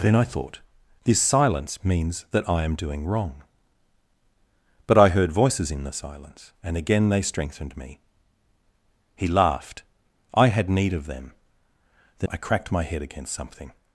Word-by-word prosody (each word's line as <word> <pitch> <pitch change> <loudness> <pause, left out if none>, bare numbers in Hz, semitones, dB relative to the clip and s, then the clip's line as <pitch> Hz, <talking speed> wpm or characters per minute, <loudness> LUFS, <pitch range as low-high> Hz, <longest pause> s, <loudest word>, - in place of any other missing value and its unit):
Then 105 +2 +5
I 120 - +5
thought: - - -8 0.4
'This 115 -5 +4
silence 105 - +2
means 85 -2 -2
that 105 -3 -1
I 85 -2 +1
am 80 0 -2
doing 75 -2 -7
wrong.' 85 -8 -4 1.4
But 115 - +5
I 100 -1 +10
heard 90 -2 +1
voices 110 - +2
in 70 -3 -7
the 70 - -10
silence, 70 0 -13
and 85 -1 -5
again 105 +6 +2
they 100 -1 +2
strengthened 80 -7 -6
me.' 65 +2 -15 1.2
He - - -3
laughed. - - +1 0.5
'I 125 +4 +7
had 110 -5 0
need 95 0 +1
of 80 -5 -5
them. 65 -4 -13 0.8
The - - -3
I - - -8
cracked - - -3
my 85 -2 -1
head 80 -2 -7
against 75 - -9
something.' - - -12
85 Hz, 160 wpm, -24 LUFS, 75-105 Hz, 1.4 s, I